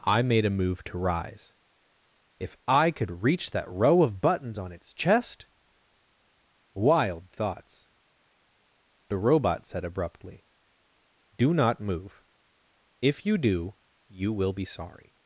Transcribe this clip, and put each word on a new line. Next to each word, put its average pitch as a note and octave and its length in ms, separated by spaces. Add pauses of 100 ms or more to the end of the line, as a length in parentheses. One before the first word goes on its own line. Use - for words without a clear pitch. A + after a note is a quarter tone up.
I G#2+ 180
made A#2 240
a G#2 40
move F#2 360
to - 120
rise. F2 560 (840)
If - 180 (100)
I D3 220
could F2+ 320
reach D3 300
that F2 180
row A#2+ 320
of G#2+ 200
buttons C3+ 380
on F#2 140
its - 220
chest! - 520 (1300)
Wild G2+ 560
thoughts! - 580 (1200)
The G#2 80
Robot G#2+ 480
said F2 200
abruptly, F2+ 600 (920)
"Do C#3 160
not C3 280
move! F#2+ 420 (760)
If C#3+ 240
you G#3+ 120
do, G2 380 (320)
you G2 260
will F#2+ 200
be G2 120
sorry." - 500 (100)